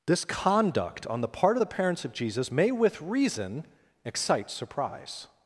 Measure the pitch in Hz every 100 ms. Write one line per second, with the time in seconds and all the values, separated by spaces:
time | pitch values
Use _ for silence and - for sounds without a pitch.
0 | - 175 - - 185 208 208 117 90 -
1 | - 117 117 - 185 247 220 - 185 175
2 | 131 - 117 104 131 127 208 247 220 -
3 | 156 254 269 107 92 123 - _ _ _
4 | 120 - - 143 104 - 120 - 123 -
5 | - - - _